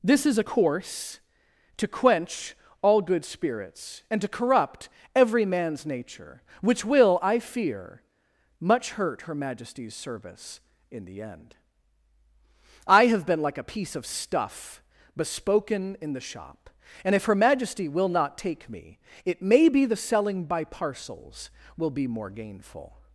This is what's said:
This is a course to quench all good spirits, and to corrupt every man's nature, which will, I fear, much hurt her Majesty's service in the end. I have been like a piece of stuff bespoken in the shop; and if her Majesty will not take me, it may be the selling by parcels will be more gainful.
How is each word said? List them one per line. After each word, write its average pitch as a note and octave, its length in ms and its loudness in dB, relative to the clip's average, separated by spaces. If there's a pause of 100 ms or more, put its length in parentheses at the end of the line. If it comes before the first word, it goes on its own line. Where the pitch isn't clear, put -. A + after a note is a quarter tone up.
This C#4 220 4
is C4+ 120 4
a A3 60 2
course - 760 -2 (580)
to G#3+ 100 -2
quench - 680 0 (260)
all G#3 200 6
good F3 240 -2
spirits, - 840 -8
and G#3+ 120 -2
to G3+ 80 -4
corrupt A#3+ 600 0 (240)
every A#3 320 4
man's F3 400 -2
nature, A#2+ 580 -10 (180)
which G#3+ 240 0
will, A3 360 6
I G#3+ 200 0
fear, A#2 640 -8 (580)
much A3+ 300 0
hurt E3 320 -4
her E3 120 -10
Majesty's B2 600 -10
service - 680 -14 (280)
in B2 160 -12
the F3 160 -12
end. G#2+ 360 -16 (1300)
I G#3 200 8
have G3+ 200 0
been D#3 160 0
like C#3+ 160 -2
a B2 60 -10
piece - 320 -10
of C3+ 100 -8
stuff - 800 -6 (320)
bespoken G3 880 -2
in D3+ 100 -6
the C3 80 -6
shop; - 500 -16 (360)
and G3 100 4
if G3 80 2
her G#3+ 120 4
Majesty A3+ 520 2
will F3+ 220 0
not D#3+ 280 0
take - 320 -8
me, E2 300 -16 (240)
it - 180 -2
may C4 280 8
be C4+ 160 4
the A3 100 0
selling G3+ 480 -2
by D#3+ 220 -4
parcels - 840 -10 (280)
will D#3+ 140 -2
be C3 160 -2
more A2 220 -6
gainful. G#2 720 -14 (120)